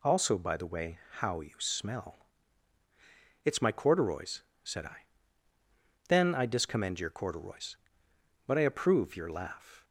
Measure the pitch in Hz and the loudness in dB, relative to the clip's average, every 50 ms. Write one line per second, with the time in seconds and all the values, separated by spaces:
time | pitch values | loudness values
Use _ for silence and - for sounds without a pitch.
0 | - 139 170 185 - - 113 90 85 92 82 80 87 82 87 82 82 82 85 - | 4 4 2 4 4 2 0 0 2 -2 -2 -2 -4 -6 -4 -4 -4 -6 -8 -12
1 | - - - - - 104 90 82 76 76 - - - - - - - 101 123 117 | -18 -18 -6 -4 -2 -2 -2 -4 -6 -10 -12 -8 -6 -4 -4 -4 -6 -6 -6 -8
2 | - - - _ _ _ _ _ _ _ _ _ _ _ _ _ _ _ _ _ | -8 -12 -18 _ _ _ _ _ _ _ _ _ _ _ _ _ _ _ _ _
3 | - - - - _ _ _ _ _ 151 - - 123 110 - - - 139 165 180 | -20 -20 -20 -20 _ _ _ _ _ 0 0 2 0 0 0 2 4 4 4 4
4 | 135 95 76 69 - - - - _ _ _ _ _ - - - 76 - - - | 4 0 0 -4 -8 -12 -12 -14 _ _ _ _ _ -8 -8 -8 -8 -8 -14 -16
5 | _ _ _ _ _ _ _ _ _ _ _ _ _ _ _ _ _ _ _ _ | _ _ _ _ _ _ _ _ _ _ _ _ _ _ _ _ _ _ _ _
6 | _ - 175 180 180 175 170 131 127 117 120 120 - - - 113 101 92 92 80 | _ 4 4 6 6 4 2 2 0 0 2 0 0 0 0 -2 0 0 -2 -4
7 | 85 80 _ - 101 92 82 82 85 92 - - - - - _ _ _ _ _ | -6 -6 _ -4 -4 -4 -4 -6 -10 -12 -12 -12 -14 -14 -14 _ _ _ _ _
8 | _ _ _ _ _ _ _ _ _ - 135 151 151 139 - - - 180 196 147 | _ _ _ _ _ _ _ _ _ 0 2 2 2 2 0 2 4 6 6 6
9 | 92 - - 92 82 85 80 85 92 - - - - - - - _ _ | 4 0 -6 -10 -8 -6 -6 -6 -6 -8 -10 -12 -16 -20 -20 -20 _ _